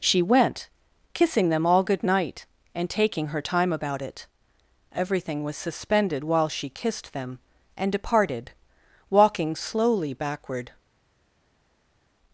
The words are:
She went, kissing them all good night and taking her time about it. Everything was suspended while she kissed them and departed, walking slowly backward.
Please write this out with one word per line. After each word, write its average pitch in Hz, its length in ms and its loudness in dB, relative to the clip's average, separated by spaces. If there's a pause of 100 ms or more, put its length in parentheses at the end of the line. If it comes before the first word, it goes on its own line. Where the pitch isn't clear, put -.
She 180 200 2
went, 208 440 2 (460)
kissing 214 360 2
them 160 180 2
all 180 180 6
good 190 180 0
night 185 440 -2 (280)
and 175 140 -2
taking 208 380 0
her 147 160 -4
time 180 280 0
about 143 300 -4
it. - 260 -12 (680)
Everything 180 500 -2
was 147 140 -6
suspended 170 680 -2
while 160 240 2
she 147 220 -8
kissed - 420 -6
them 127 280 -8 (360)
and 196 160 -2
departed, 190 600 0 (580)
walking 190 460 4
slowly 220 580 -2
backward. 135 580 -6 (1600)